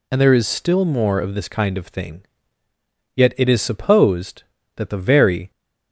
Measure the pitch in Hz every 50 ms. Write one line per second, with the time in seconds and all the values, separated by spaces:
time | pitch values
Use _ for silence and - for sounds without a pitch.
0 | _ _ 131 131 135 135 131 120 110 - - - _ 170 180 190 190 170 143 123
1 | 110 104 98 98 - 98 98 101 92 - - - 104 98 92 95 87 - _ 95
2 | 92 92 80 87 _ _ _ _ _ _ _ _ _ _ _ _ _ _ _ _
3 | _ _ _ 127 127 123 - - 127 123 123 110 - - 107 - - - 208 214
4 | 151 104 92 87 92 - - - _ _ _ _ _ _ _ - 110 - 107 98
5 | 90 107 139 147 123 98 90 90 92 - _ _ _ _ _ _ _ _